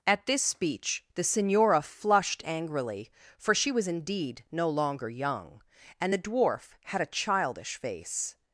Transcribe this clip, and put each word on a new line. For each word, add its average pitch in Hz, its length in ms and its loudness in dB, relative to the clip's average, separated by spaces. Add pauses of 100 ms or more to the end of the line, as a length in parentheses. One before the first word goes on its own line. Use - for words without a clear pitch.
At 202 180 2
this 269 160 2
speech - 640 -2 (100)
the 180 80 -2
Signora 202 580 4
flushed - 640 2
angrily, 147 640 -4 (260)
for - 160 0
she 277 180 2
was 233 160 0
indeed 170 640 -4
no 165 180 0
longer 143 400 0
young, 123 520 -6 (380)
and 185 140 0
the 196 60 2
Dwarf 208 560 0 (100)
had 190 180 -2
a 151 40 2
childish 151 720 -2
face. - 600 -8 (180)